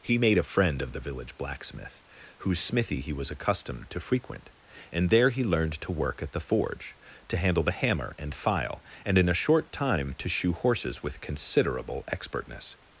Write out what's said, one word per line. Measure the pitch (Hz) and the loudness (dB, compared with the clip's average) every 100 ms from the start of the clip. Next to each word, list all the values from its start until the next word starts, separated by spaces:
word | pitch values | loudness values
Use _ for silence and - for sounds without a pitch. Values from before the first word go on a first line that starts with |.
He | - 120 | 2 4
made | 117 98 | 6 4
a | |
friend | 80 - 92 67 | 4 4 4 2
of | 65 | -4
the | - | -4
village | 71 65 58 - | -6 -8 -10 -8
blacksmith, | 69 69 - - 50 - - - - - | -8 -6 -8 -10 -14 -16 -20 -20 -20 -6
whose | 98 87 | -2 0
smithy | - 123 117 67 | 2 0 0 -4
he | 69 | -4
was | 69 69 | -4 -4
accustomed | 71 - 98 - 60 - | -2 0 0 -2 -8 -8
to | - | -8
frequent, | - 127 - - - - - - - | 0 -2 -2 -14 -14 -20 -20 -20 -6
and | 87 90 | 0 6
there | 113 131 | 6 6
he | 123 | 2
learned | 113 82 80 | 2 2 2
to | 76 - | -2 -4
work | 80 71 - | -2 -2 -2
at | - | -6
the | 80 | -6
forge, | - 113 - - - - - - - | 0 2 2 -4 -12 -16 -20 -20 -6
to | 85 | 0
handle | 92 85 | 2 2
the | 80 | 0
hammer | - 123 85 57 - | 0 0 0 -2 -6
and | 73 | -8
file, | - 113 92 58 - - - | -2 0 0 -2 -6 -12 -10
and | - 92 | 4 6
in | 87 | 6
a | |
short | 90 - 160 - | 4 4 4 2
time | - 139 85 69 65 | -2 0 2 0 -4
to | - | -2
shoe | - 90 | 0 0
horses | 87 123 117 65 - | 2 2 2 -2 -4
with | - - | -6 -8
considerable | - 73 - - 82 62 60 65 - | -6 -2 2 2 2 -2 -6 -8 -6
expertness. | 101 - 60 - - - - - - | -8 -6 -8 -8 -10 -10 -10 -20 -20